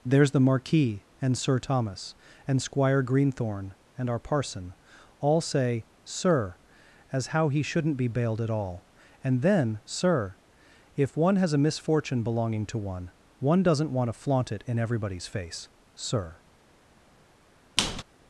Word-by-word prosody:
"There's 140 Hz, +2 st, +6 dB
the 145 Hz, -, +3 dB
Marquis, 130 Hz, -, +3 dB, 0.2 s
and 130 Hz, -3 st, +1 dB
Sir 130 Hz, +1 st, +1 dB
Thomas, 115 Hz, -8 st, -3 dB, 0.3 s
and 135 Hz, -2 st, +2 dB
Squire 135 Hz, +1 st, +2 dB
Greenthorne, 125 Hz, -7 st, 0 dB, 0.2 s
and 125 Hz, -1 st, -3 dB
our 120 Hz, -1 st, -2 dB
parson, 105 Hz, -10 st, -4 dB, 0.5 s
all 155 Hz, +4 st, +4 dB
say, 125 Hz, -7 st, 0 dB, 0.2 s
sir, 135 Hz, -, +1 dB, 0.6 s
as 130 Hz, -3 st, -2 dB
how 160 Hz, -1 st, +2 dB
he 150 Hz, +2 st, +1 dB
shouldn't 160 Hz, 0 st, 0 dB
be 125 Hz, -1 st, 0 dB
bailed 115 Hz, -1 st, -2 dB
at 115 Hz, -1 st, -2 dB
all. 100 Hz, -4 st, -5 dB, 0.3 s
And 130 Hz, -2 st, +1 dB
then, 135 Hz, -, +3 dB
sir, 135 Hz, -, 0 dB, 0.6 s
if 140 Hz, +1 st, 0 dB
one 180 Hz, +5 st, +5 dB
has 185 Hz, -4 st, +2 dB
a 145 Hz, -, +3 dB
misfortune 150 Hz, -4 st, +1 dB
belonging 115 Hz, -2 st, -1 dB
to 115 Hz, -, -5 dB
one, 90 Hz, -3 st, -8 dB, 0.3 s
one 160 Hz, +8 st, +4 dB
doesn't 155 Hz, -5 st, +3 dB
want 125 Hz, -2 st, 0 dB
to 115 Hz, -, -4 dB
flaunt 125 Hz, +3 st, -1 dB
it 100 Hz, -, -7 dB
in 120 Hz, -2 st, -2 dB
everybody's 110 Hz, -6 st, -3 dB
face, 85 Hz, -3 st, -8 dB, 0.3 s
sir." -, -, -4 dB
125 Hz, 145 wpm, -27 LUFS, 110-145 Hz, 0.6 s, There's